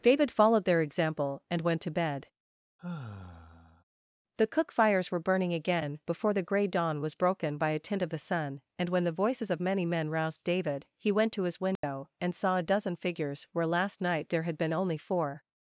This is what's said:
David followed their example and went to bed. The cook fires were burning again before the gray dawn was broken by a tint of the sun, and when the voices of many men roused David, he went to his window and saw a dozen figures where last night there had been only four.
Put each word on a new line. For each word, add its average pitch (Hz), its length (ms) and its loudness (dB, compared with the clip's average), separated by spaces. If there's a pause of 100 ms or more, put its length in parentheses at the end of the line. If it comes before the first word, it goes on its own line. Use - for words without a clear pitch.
David 277 300 4
followed 220 340 4
their 170 160 4
example 151 680 -2
and 170 120 0
went 165 200 0
to 175 100 -4
bed. 151 360 -2 (2000)
The 220 120 4
cook - 240 0
fires 208 400 4
were 175 80 0
burning 185 320 2
again 156 540 -2
before 208 260 0
the 196 100 0
gray 202 240 0
dawn 170 340 0
was 156 140 -4
broken 165 460 0
by 156 100 2
a 156 100 0
tint 196 220 -4
of 175 80 -2
the 160 80 -6
sun, 147 460 -4 (160)
and 175 100 -2
when 180 140 2
the 175 80 2
voices 196 400 -2
of 170 100 0
many 185 240 0
men 165 240 -2
roused 160 340 -2
David, 160 440 -2 (100)
he 214 140 0
went 214 220 2
to 202 100 -2
his 175 180 -2
window 143 480 -4 (100)
and 180 160 -2
saw 185 220 0
a 180 60 0
dozen 190 320 0
figures 156 580 -4
where 170 140 0
last 175 340 0
night 180 300 -2
there 160 120 0
had 165 140 -4
been 160 160 0
only 175 240 0
four. 151 460 -4 (240)